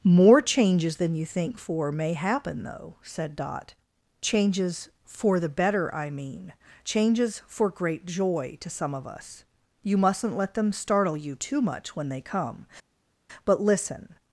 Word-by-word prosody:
"More 195 +8 +10
changes 180 - +3
than 170 -1 0
you 160 0 -3
think 180 +7 -4
for 160 -7 -3
may 155 +2 -2
happen, 205 +11 -2
though," - - -13
said 155 -3 -8
Dot; 155 - -8 0.5
"changes 195 -5 +1 0.2
for 195 -5 +1
the 170 -1 -2
better, 180 +4 0
I 150 -2 -5
mean; 140 +5 -11 0.3
changes 225 0 +1
for 215 -3 0
great 175 -2 -4
joy 175 -6 -2
to 175 - -9
some 150 -3 -4
of 135 -1 -8
us. - - -14 0.4
You 200 -1 +1
mustn't 195 +3 +2
let 195 0 -2
them 215 -2 +1
startle 200 -5 +1
you 145 -2 -9
too 280 - -3
much 225 -9 -3
when 150 -3 -5
they 130 0 -7
come. - - -6 0.8
But 195 -1 +4
listen! 205 -2 0
180 Hz, 160 wpm, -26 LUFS, 160-205 Hz, 0.8 s, More